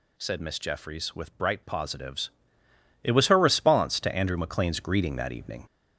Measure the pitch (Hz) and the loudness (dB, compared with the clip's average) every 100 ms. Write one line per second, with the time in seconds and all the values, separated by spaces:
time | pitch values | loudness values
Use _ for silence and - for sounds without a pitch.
0 | _ _ - 90 80 - - 71 - 78 | _ _ -8 -6 -6 -6 -6 -6 -8 -10
1 | - - 82 _ 92 104 - 85 76 71 | -10 -8 -12 _ -2 -2 -6 -6 -6 -8
2 | 67 67 - _ _ _ _ _ _ _ | -10 -8 -10 _ _ _ _ _ _ _
3 | - 123 131 190 160 - 156 139 76 - | 2 4 6 6 6 4 4 4 2 -2
4 | - 92 95 87 82 - 87 80 - 98 | -2 0 0 0 -2 0 0 -2 0 0
5 | 87 64 64 62 - 58 - _ _ | 0 -4 -6 -8 -10 -14 -14 _ _